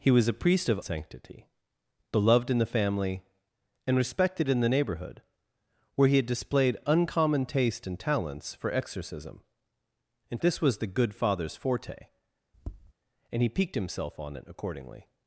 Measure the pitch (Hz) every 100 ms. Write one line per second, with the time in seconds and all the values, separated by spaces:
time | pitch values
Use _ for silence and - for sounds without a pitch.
0 | 135 123 113 107 175 180 - 98 - 80
1 | 76 64 - - _ _ _ _ _ _
2 | _ 113 104 120 123 120 113 113 101 101
3 | 95 92 _ _ _ _ _ _ - 127
4 | 123 - 185 - 135 127 117 135 131 85
5 | 87 - _ _ _ _ _ _ _ -
6 | 135 139 120 123 - 139 131 117 - 160
7 | 170 170 156 147 127 139 123 - 95 90
8 | - 143 82 71 - - 110 98 - 95
9 | 85 78 73 50 _ _ _ _ _ _
10 | _ _ _ 120 170 - 151 110 104 92
11 | 117 - 113 92 80 - 135 123 - -
12 | - _ _ _ _ _ - - - _
13 | _ _ _ 117 120 - 190 123 92 -
14 | 73 - 73 69 - 85 98 73 64 55
15 | - _